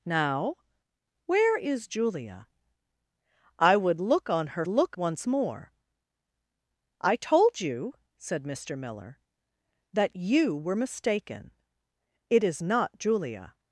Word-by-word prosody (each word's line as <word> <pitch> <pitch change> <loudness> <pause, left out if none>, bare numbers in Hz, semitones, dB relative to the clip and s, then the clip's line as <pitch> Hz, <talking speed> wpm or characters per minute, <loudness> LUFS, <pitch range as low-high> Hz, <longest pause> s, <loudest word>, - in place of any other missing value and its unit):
Now, 160 - 0 0.7
where 435 +5 +4
is 270 - -4
Julia? 135 - -4 1.1
I 180 +4 +8
would 180 -4 +1
look 295 - +1
on 165 -1 -2
her 165 - -1
look 295 - +1
once 170 +5 -4
more." 270 +1 -2 1.3
"I - - +3
told 365 - +4
you," 155 - -5 0.2
said 160 -6 -6
Mister 140 +1 -8
Miller, 120 0 -12 0.7
"that 205 -3 +1
you 225 - +2
were 170 +6 -4
mistaken; 225 -2 -4 0.8
it 230 -1 +5
is 175 -8 0
not 220 +7 0
Julia." 130 - -3
185 Hz, 115 wpm, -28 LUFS, 150-245 Hz, 1.3 s, I